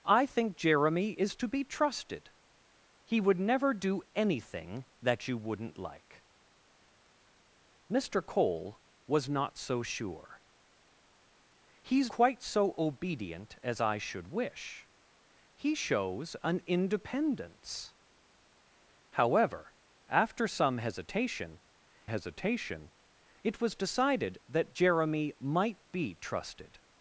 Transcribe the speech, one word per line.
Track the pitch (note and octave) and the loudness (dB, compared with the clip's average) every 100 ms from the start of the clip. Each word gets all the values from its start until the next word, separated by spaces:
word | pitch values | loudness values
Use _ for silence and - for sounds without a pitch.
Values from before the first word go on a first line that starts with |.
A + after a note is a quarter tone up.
"I | - A3 | 6 4
think | C#4 - A3+ - | 6 2 0 2
Jeremy | E3 D3+ D3+ E3+ G#3+ | 4 6 6 4 0
is | - G3 - | 0 -2 0
to | A#3 | -4
be | C4+ | -2
trusted. | C4+ - D4 A3+ - D3 - _ _ _ _ _ _ _ | -4 0 0 0 -10 -12 -12 _ _ _ _ _ _ _
He | - A3+ | 0 2
would | G3 F3+ | 4 4
never | G3 B3+ C#4 | 2 2 2
do | A3 F#3+ G3 - | 0 0 -2 -2
anything | - G#3+ C3+ - F2 E2 A2+ C3 _ | 0 2 0 -4 -10 -8 -10 -12 _
that | B2 A#2+ - | 0 0 -2
you | A#2+ | -6
wouldn't | G#2+ G#2 A2+ - | -4 -6 -6 -8
like." | E2+ D2 _ - _ _ _ _ _ _ _ _ _ _ _ _ _ _ _ _ _ | -12 -12 _ -20 _ _ _ _ _ _ _ _ _ _ _ _ _ _ _ _ _
Mister | A#3 - G3+ | -2 0 -4
Cole | - G3+ A#2+ E2 F#2 - _ _ | 0 2 2 0 -6 -14 _ _
was | - D3 C3 | 0 0 0
not | C#3+ C#3 - | -2 -2 -6
so | - B2 | -4 -4
sure. | A#2 - G#2 D#2 - - _ _ _ _ _ _ _ _ _ _ _ _ _ _ | -4 -6 -6 -8 -14 -20 _ _ _ _ _ _ _ _ _ _ _ _ _ _
"He's | - C4 B3 | 2 2 2
quite | - B3 B3 | 4 4 4
so | - G#3+ G3+ - | -2 2 2 2
obedient | D#3 C3 F3+ C#3+ F#2 E2 G#2+ - | -2 -2 -6 -4 -6 -8 -12 -6
as | B2 A#2 | -4 2
I | A2 G#2 | 2 0
should | - F#2+ F2 | -4 -8 -6
wish. | F3 A#3+ - - - - _ _ _ _ _ _ _ | -6 -6 -8 -14 -16 -20 _ _ _ _ _ _ _
He | C#4+ | -2
shows | D4+ - A#2 F#2+ F#2 E3 - | -2 0 0 0 -4 -8 -4
an | - F3 - | -2 -2 0
independence" | F3+ F#3 G#3 - C4 D#4 G#3 E2+ - - - - _ _ _ _ _ _ _ _ _ _ _ _ | 0 2 -2 -4 -2 0 -2 -6 -14 -14 -12 -14 _ _ _ _ _ _ _ _ _ _ _ _
However, | - A#2+ F3 F#3+ E2 - _ _ _ - | 2 4 4 2 -2 -14 _ _ _ 0
after | C#3+ A3 - A3+ | 0 0 -2 -4
some | - D3 B2 | 2 2 2
hesitation | A2+ - F2 G3 B3 - E2 D#2+ _ _ _ _ | -4 -6 -4 -2 -2 -4 -8 -12 _ _ _ _
hesitation | - A2 F2 - F#3+ A#3+ - D#2 D#2 _ _ _ _ _ | -6 -6 -6 -4 -2 -2 -4 -10 -12 _ _ _ _ _
it | A3+ - | -6 -2
was | A#3 - | -2 -2
decided | G3 - C4+ C4 G2+ F#2 - | -2 2 2 2 -2 -6 -4
that | D3+ E3+ | -2 -2
Jeremy | - F3+ E3 D#3 D#3 D3+ - | 2 4 4 2 0 -2 -4
might | C3 E3 A3 G3 _ | 0 0 0 -4 _
be | F#3 B2+ | -4 -4
trusted. | E2 - G2 - - D#2+ - _ _ | -6 -6 -6 -6 -16 -20 -20 _ _